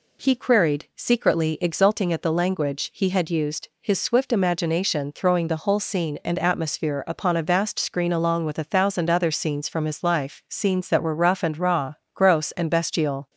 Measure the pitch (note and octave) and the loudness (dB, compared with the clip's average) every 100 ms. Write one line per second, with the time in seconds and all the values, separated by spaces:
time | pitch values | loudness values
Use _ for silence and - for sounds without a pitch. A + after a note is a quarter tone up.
0 | _ _ - B3+ - A#3 E3 D3 - - | _ _ -2 0 2 4 4 0 -6 -14
1 | - A#3+ F#3+ E3 D#3+ D#3+ F3 - G3 - | 0 2 4 2 0 0 -2 2 2 2
2 | F3+ E3 E3 E3 F3+ F#3 D3 C#3+ - - | -2 0 0 0 0 0 -2 -4 -10 -2
3 | F#3 F#3+ E3+ E3 D3 D3+ - _ - G3 | 0 0 0 0 -2 -4 -12 _ -2 -2
4 | - A#3+ - G#3 F#3 F3 E3 E3 - D3+ | 2 0 2 2 2 0 0 0 0 -2
5 | C#3+ - F3+ F3+ E3 D#3+ - G#3 - F#3 | -4 -2 0 2 0 -2 0 0 0 -2
6 | E3 D3 - E3+ F3+ F3+ D#3+ - D#3 C#3+ | -2 -4 -4 0 0 0 -4 -2 -2 -2
7 | - - F#3 E3+ D#3 F3+ G#3+ - - F3+ | -6 -4 0 0 0 0 0 -4 -4 -2
8 | F3 E3 E3 E3+ D#3+ D3+ D#3 F#3+ G3 F#3+ | 0 0 0 0 -2 -4 -2 0 2 0
9 | E3 E3+ E3+ D3+ D#3+ D3 - E3 D3+ - | 0 2 2 0 -2 -4 -4 -4 -4 -2
10 | F3 E3 C#3 - _ - G3 F#3 - E3 | -2 0 -2 -10 _ -4 0 0 0 0
11 | D#3+ D#3 F3 - E3 D#3 F3+ E3+ C3+ D3 | 0 2 2 2 -2 0 0 0 -2 -10
12 | _ - F#3+ D#3+ - - E3 E3 E3 - | _ 2 4 4 0 -4 0 0 0 -2
13 | D3+ C#3 C#3 | 0 -2 -8